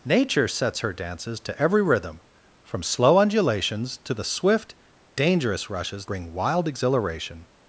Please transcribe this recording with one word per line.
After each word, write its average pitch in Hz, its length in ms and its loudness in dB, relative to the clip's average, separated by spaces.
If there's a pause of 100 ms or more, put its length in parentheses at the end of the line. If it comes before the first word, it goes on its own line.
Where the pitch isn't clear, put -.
Nature 156 420 4
sets - 320 -2
her 104 140 -4
dances 90 460 -8
to - 220 -8
every 190 220 4
rhythm, 87 380 0 (420)
from - 180 -8
slow 139 380 4
undulations 131 800 0
to - 160 -6
the 107 80 -6
swift, - 500 0 (420)
dangerous 139 540 0
rushes 95 380 -6
bring 87 280 -8
wild 147 340 0
exhilaration. 104 800 -2 (220)